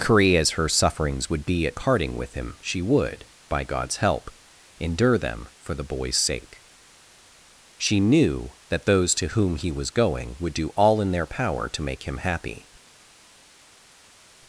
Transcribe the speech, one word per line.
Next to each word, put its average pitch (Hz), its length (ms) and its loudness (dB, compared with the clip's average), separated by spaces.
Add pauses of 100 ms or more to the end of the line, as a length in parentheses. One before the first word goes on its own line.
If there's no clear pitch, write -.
Curry 95 340 6
as 80 160 4
her 80 160 -2
sufferings 76 600 0
would 76 160 -2
be 85 220 0
at 69 100 -6
parting 69 400 0
with 60 180 -8
him 60 280 -8
she - 200 -6
would, 92 440 0 (240)
by 69 160 -2
God's 65 320 -6
help, 90 340 -2 (480)
endure 87 380 2
them 57 400 -6
for - 180 -8
the 69 80 -8
boy's 65 340 -4
sake. - 460 -4 (1120)
She - 220 2
knew 98 560 2 (140)
that 85 160 -4
those 92 300 4
to 90 120 -2
whom 90 300 0
he 82 160 -4
was 69 180 -6
going 64 480 -2
would 82 140 -4
do 78 160 -2
all 107 320 4
in 98 100 0
their 87 140 0
power 73 420 -4
to - 140 -8
make 67 220 -6
him 67 160 -6
happy. 82 500 -6 (1800)